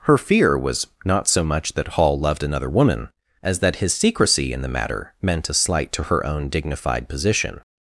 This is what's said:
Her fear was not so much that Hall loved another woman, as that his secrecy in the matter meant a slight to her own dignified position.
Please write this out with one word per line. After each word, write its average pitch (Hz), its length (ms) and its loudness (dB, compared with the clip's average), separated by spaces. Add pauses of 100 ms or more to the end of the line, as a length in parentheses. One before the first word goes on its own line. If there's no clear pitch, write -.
Her 147 120 6
fear 131 400 2
was 65 300 -4 (180)
not 92 220 0
so - 160 2
much 78 300 -2
that - 160 -4
Hall 73 300 2
loved 73 240 0
another 69 260 -4
woman, 82 400 2 (340)
as 92 160 -2
that 90 180 2
his 95 160 -2
secrecy 104 580 2
in 64 100 -6
the 65 60 -4
matter 62 520 -6
meant 85 300 -2
a 71 40 -4
slight 78 400 0
to 76 100 -6
her 82 220 0
own 73 220 -4
dignified 69 600 -4
position. - 520 -2 (240)